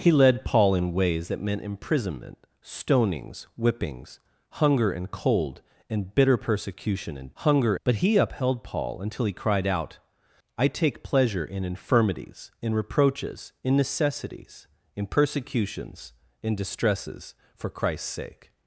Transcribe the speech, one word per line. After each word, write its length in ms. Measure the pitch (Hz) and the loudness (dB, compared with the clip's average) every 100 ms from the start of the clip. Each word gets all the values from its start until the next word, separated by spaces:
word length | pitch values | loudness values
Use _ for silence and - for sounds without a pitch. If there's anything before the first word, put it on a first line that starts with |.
He 100 | 175 | 4
led 320 | 151 131 123 | 6 6 6
Paul 300 | - 117 101 | 2 4 4
in 200 | 92 90 | 4 0
ways 340 | 87 92 82 85 | 2 2 0 -2
that 160 | 101 | -4
meant 180 | 104 104 | -2 -4
imprisonment, 760 | 101 101 - 151 101 67 50 - _ _ | -4 -8 -2 -2 0 -6 -10 -16 _ _
stonings, 840 | - - - 131 110 78 55 - - | -18 -14 0 2 4 0 -6 -14 -16
whippings, 640 | - 117 113 82 64 69 - _ _ _ | 0 0 0 -6 -6 -16 -20 _ _ _
hunger 380 | - 147 139 110 | 0 2 4 2
and 200 | 87 90 | 0 -6
cold, 500 | - 135 107 73 65 _ _ _ | -2 0 2 0 -6 _ _ _
and 240 | 110 95 | -4 -2
bitter 220 | 135 135 123 | 2 4 2
persecution 800 | - 104 - - 107 98 - 69 | 2 -2 -2 -6 -4 -4 -4 -10
and 140 | 65 - | -12 -2
hunger. 380 | 156 143 120 92 | 2 4 2 0
But 220 | - 107 | 0 0
He 140 | 196 214 | 2 2
upheld 440 | 120 - 127 123 | 2 0 -2 -2
Paul 380 | - 85 60 57 | -4 -6 -4 -6
until 240 | 104 - | -6 -2
he 80 | 110 | -4
cried 340 | 92 110 101 92 | -2 0 0 2
out: 320 | 90 78 - _ _ _ _ _ - | -2 -4 -12 _ _ _ _ _ 0
"I 100 | 143 | 0
take 340 | - 156 - | 2 -2 -2
pleasure 440 | - 135 127 101 78 | 0 2 2 0 -4
in 180 | 95 | -4
infirmities, 840 | 92 90 - 120 107 82 - - - _ | -4 -6 2 4 4 0 -8 -16 -20 _
in 140 | 117 | -2
reproaches, 800 | 107 107 - 143 - 82 50 - _ | -2 0 2 2 2 -8 -10 -16 _
in 100 | 131 | 0
necessities, 920 | 139 139 - 147 - - - - - _ _ _ - | 2 2 0 -2 -2 -10 -10 -16 -20 _ _ _ -8
in 100 | 101 | 0
persecutions, 1040 | - 147 143 123 120 101 - 57 - - _ _ _ | 2 2 0 -2 -2 -2 -4 -10 -12 -20 _ _ _
in 120 | 110 | -4
distresses 800 | 98 98 - 113 98 - - - _ _ | -2 -4 0 0 0 -4 -12 -16 _ _
for 160 | _ 101 | _ -10
Christ's 400 | - 95 78 - | -2 -2 -2 -8
sake." 420 | - 62 - - _ | -10 -10 -14 -20 _